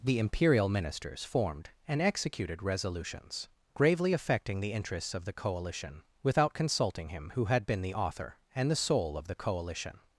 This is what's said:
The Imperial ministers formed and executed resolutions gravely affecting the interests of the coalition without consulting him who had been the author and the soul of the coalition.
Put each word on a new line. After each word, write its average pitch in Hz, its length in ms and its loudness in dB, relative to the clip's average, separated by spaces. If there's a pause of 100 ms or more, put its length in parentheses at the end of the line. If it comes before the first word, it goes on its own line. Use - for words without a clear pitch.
The 123 160 2
Imperial 113 480 6
ministers 98 560 -2
formed 82 460 0 (180)
and 147 140 0
executed 107 640 -2
resolutions 92 880 -4 (240)
gravely 175 400 4
affecting 107 480 0
the 101 120 -2
interests 98 420 -4
of 90 120 -6
the 98 80 -6
coalition 87 680 -4 (220)
without 151 300 4
consulting 101 560 0
him 76 260 -10
who 123 100 2
had 117 200 2
been 98 160 0
the 92 120 -4
author 85 440 -4 (160)
and 131 160 0
the 160 60 2
soul 87 400 0
of 78 120 -6
the 92 80 -4
coalition. 87 640 -6 (180)